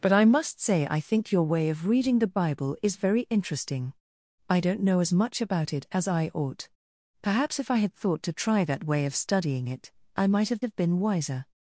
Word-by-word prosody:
But 190 Hz, -, +3 dB
I 205 Hz, +2 st, +7 dB
must 290 Hz, +9 st, +4 dB
say 175 Hz, -, +2 dB
I 150 Hz, -, 0 dB
think 220 Hz, +7 st, -1 dB
your 185 Hz, -4 st, +4 dB
way 160 Hz, 0 st, +1 dB
of 160 Hz, +3 st, -4 dB
reading 255 Hz, +2 st, +3 dB
the 225 Hz, -5 st, +1 dB
Bible 150 Hz, -7 st, -1 dB
is 205 Hz, -3 st, 0 dB
very 200 Hz, +5 st, +1 dB
interesting. 140 Hz, -, -3 dB, 0.6 s
I 180 Hz, -1 st, +4 dB
don't 180 Hz, +4 st, 0 dB
know 190 Hz, -2 st, +3 dB
as 175 Hz, 0 st, +1 dB
much 225 Hz, +7 st, +1 dB
about 175 Hz, -8 st, -2 dB
it 140 Hz, -2 st, -4 dB
as 185 Hz, 0 st, -1 dB
I 165 Hz, -4 st, 0 dB
ought. 140 Hz, -4 st, -5 dB, 0.5 s
Perhaps 260 Hz, +9 st, 0 dB
if 275 Hz, -, -5 dB
I 250 Hz, -, +3 dB
had 205 Hz, -4 st, 0 dB
thought 175 Hz, -7 st, -2 dB
to 170 Hz, -, -3 dB
try 210 Hz, +2 st, +1 dB
that 140 Hz, -4 st, -3 dB
way 150 Hz, -2 st, 0 dB
of 140 Hz, -, -4 dB
studying 145 Hz, -11 st, -1 dB
it, 130 Hz, +1 st, -9 dB, 0.3 s
I 195 Hz, -, +2 dB
might 205 Hz, +2 st, +3 dB
have 240 Hz, 0 st, -2 dB
have 240 Hz, -4 st, -5 dB
been 175 Hz, 0 st, +1 dB
wiser. 155 Hz, -10 st, -2 dB
185 Hz, 220 wpm, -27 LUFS, 155-215 Hz, 0.6 s, I